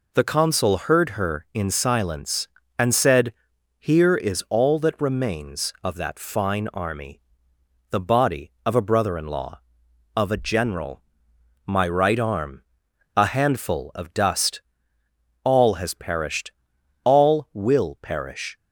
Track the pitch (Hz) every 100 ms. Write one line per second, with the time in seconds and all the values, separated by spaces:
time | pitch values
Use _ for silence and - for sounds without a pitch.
0 | _ - 120 151 160 151 113 95 - 165
1 | 170 107 90 76 _ 113 98 - 127 120
2 | 92 76 - - - _ _ - 123 117
3 | 139 127 120 _ _ _ _ _ - 160
4 | 175 180 104 92 - 107 135 156 156 -
5 | 143 131 127 80 71 71 - _ 95 87
6 | 76 - - 110 98 104 107 95 85 76
7 | 69 - _ _ _ _ _ _ _ 104
8 | 90 117 127 76 73 _ 113 120 101 113
9 | 104 85 78 71 65 - _ _ _ _
10 | _ - 98 104 - 110 117 90 71 65
11 | _ _ _ _ _ _ - 95 90 87
12 | 95 113 110 95 73 67 _ _ _ _
13 | _ - 101 131 143 131 - 73 71 -
14 | 80 - 98 82 - - _ _ _ _
15 | _ _ _ _ 135 131 120 87 90 -
16 | - 82 76 - - _ _ _ _ _
17 | 123 139 147 156 139 107 101 139 85 71
18 | - 78 67 - - - _